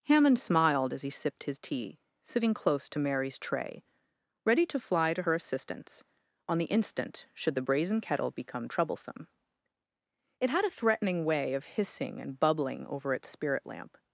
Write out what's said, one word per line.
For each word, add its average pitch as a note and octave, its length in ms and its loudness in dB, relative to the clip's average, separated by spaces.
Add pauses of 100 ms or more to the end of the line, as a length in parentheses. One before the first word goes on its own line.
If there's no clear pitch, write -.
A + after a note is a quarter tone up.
Hammond C#4+ 340 8
smiled D3 540 4
as C3+ 100 -6
he C#3 60 -4
sipped - 340 -6
his C#3 160 -4
tea, B2 400 -6 (240)
sitting A3+ 300 0
close D3 360 0
to - 100 -4
Mary's C3+ 400 -2
tray, - 460 -6 (600)
ready B3+ 200 4
to C4+ 140 -4
fly E3 340 2
to F3+ 100 -4
her E3+ 140 2
assistance - 680 -8 (440)
on E3+ 120 0
the E3+ 80 2
instant - 680 -2
should C#3 200 -2
the C3 80 0
brazen D#3+ 400 0
kettle C3 280 -2
become B2 400 -8
troublesome. - 580 -4 (1120)
It B3+ 120 -2
had F4+ 140 0
a F#4+ 40 0
threatening G3 560 0
way C#3+ 300 0
of C#3 100 -4
hissing - 540 -6
and C3+ 200 -8
bubbling D#3 480 2
over C#3 280 -2
its - 140 -8
spirit - 360 -4
lamp. - 320 -14 (160)